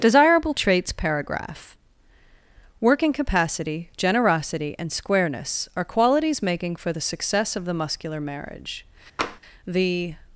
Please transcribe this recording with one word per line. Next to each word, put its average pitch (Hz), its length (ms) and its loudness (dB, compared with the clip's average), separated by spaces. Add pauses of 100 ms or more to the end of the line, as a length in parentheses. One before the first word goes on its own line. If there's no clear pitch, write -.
Desirable 302 540 6
Traits 180 360 2
paragraph - 840 -6 (1040)
Working 277 340 4
capacity, 165 840 -2
generosity 165 800 0
and 165 120 -6
squareness - 840 -2
are 185 60 -2
qualities 277 580 2
making 175 360 -2
for - 140 -4
the 165 120 -4
success - 560 -2
of 180 80 -6
the 170 80 -2
Muscular 156 480 -6
marriage. - 640 -10 (840)
The 175 460 -2 (220)